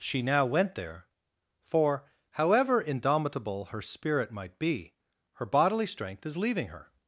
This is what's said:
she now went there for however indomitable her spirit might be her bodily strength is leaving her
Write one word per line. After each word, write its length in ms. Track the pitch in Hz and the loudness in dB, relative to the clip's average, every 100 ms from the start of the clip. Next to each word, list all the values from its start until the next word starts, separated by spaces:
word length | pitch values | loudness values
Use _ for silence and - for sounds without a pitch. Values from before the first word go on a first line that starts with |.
she 200 | - 135 | -2 -2
now 240 | 123 143 131 | 2 2 4
went 260 | 147 196 | 2 0
there 320 | - 85 85 _ _ _ _ _ _ | -4 -8 -10 _ _ _ _ _ _
for 440 | _ 165 151 139 - _ _ | _ 2 2 0 -6 _ _
however 500 | - 160 226 269 240 | -2 4 4 4 0
indomitable 840 | 156 131 135 156 147 - 110 98 | 0 0 2 2 2 -4 -4 -6
her 160 | 98 110 | -6 -10
spirit 500 | - - 156 147 110 | -10 -8 -2 -2 -2
might 260 | 104 92 _ | -8 -12 _
be 360 | 165 127 82 _ _ _ _ | -4 -4 -8 _ _ _ _
her 120 | - | -10
bodily 420 | 110 139 175 220 214 | 0 4 4 2 -4
strength 380 | - 95 98 | -6 -8 -8
is 120 | 156 151 | -8 -4
leaving 320 | 220 202 98 | -2 -2 -6
her 240 | 82 - _ | -12 -18 _